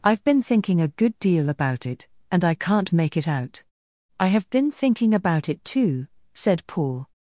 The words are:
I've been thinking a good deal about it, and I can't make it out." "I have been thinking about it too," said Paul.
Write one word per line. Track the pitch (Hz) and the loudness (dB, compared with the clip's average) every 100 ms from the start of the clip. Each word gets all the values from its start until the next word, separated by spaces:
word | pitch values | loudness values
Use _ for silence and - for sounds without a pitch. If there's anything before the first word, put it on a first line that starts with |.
I've | 208 220 | 2 2
been | - 285 | 2 2
thinking | - 226 196 175 | 2 0 2 0
a | 160 | 0
good | - 226 - | 0 -2 0
deal | 196 170 147 | 0 2 0
about | 147 135 127 123 | -2 -2 -2 -6
it, | 123 - - _ | -10 -14 -20 _
and | 180 | 0
I | 170 | 0
can't | 165 - 214 196 | -2 0 -2 2
make | 170 160 160 | 0 0 -2
it | 156 | -2
out." | 143 123 - _ _ _ _ _ - | -4 -6 -12 _ _ _ _ _ -2
"I | 185 | 0
have | 208 - | 0 0
been | 254 285 | -2 -2
thinking | - 269 226 226 | 0 0 2 2
about | 214 180 160 156 | 2 2 -2 -2
it | 143 - | -6 -4
too," | 269 220 131 139 - _ | 0 0 -2 -6 -16 _
said | - 214 175 - | -4 -2 -2 -4
Paul. | - 139 127 135 _ | -6 -4 -6 -12 _